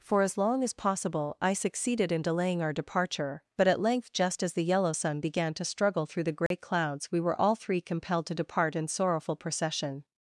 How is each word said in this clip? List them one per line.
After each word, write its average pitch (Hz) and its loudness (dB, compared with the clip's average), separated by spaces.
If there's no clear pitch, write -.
For 202 2
as 190 0
long 233 2
as 240 -2
possible 170 -2
I 190 2
succeeded 208 0
in 165 0
delaying 175 0
our 156 0
departure, 156 -4
but 190 4
at - 4
length, 233 0
just 180 0
as 180 -2
the 175 0
yellow 180 2
sun 151 -2
began 160 -2
to 175 -6
struggle 180 0
through - -4
the 156 -2
gray 170 0
clouds, 156 -2
we 170 2
were 170 0
all 214 4
three 180 -2
compelled 170 -2
to 170 -6
depart 165 0
in 160 0
sorrowful 170 0
procession. 151 -4